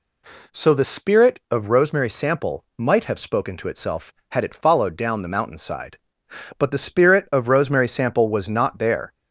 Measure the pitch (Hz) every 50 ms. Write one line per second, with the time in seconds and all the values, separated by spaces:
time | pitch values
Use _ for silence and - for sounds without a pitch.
0 | _ _ _ _ _ - - - - _ _ - - 160 151 131 135 - - -
1 | _ - 202 220 240 254 - - _ _ 120 117 104 101 117 127 151 147 - 147
2 | 131 110 - - - 147 165 - - 85 71 - _ _ _ - 117 135 185 233
3 | - - 110 - - - - 104 95 - 92 - - 90 - - - 101 80 85
4 | - - _ _ _ _ - 131 107 - - - - 156 170 139 107 92 80 -
5 | 117 117 113 107 92 85 92 101 117 - 80 - - - 78 65 60 62 - _
6 | _ _ _ _ _ _ - - - - - _ 147 135 - 139 - - _ 180
7 | 175 180 190 196 - _ - 135 117 120 131 139 143 127 143 135 123 120 - -
8 | 131 120 - 120 113 110 107 107 92 110 107 113 127 - - - 113 113 110 69
9 | - - _ _ _ _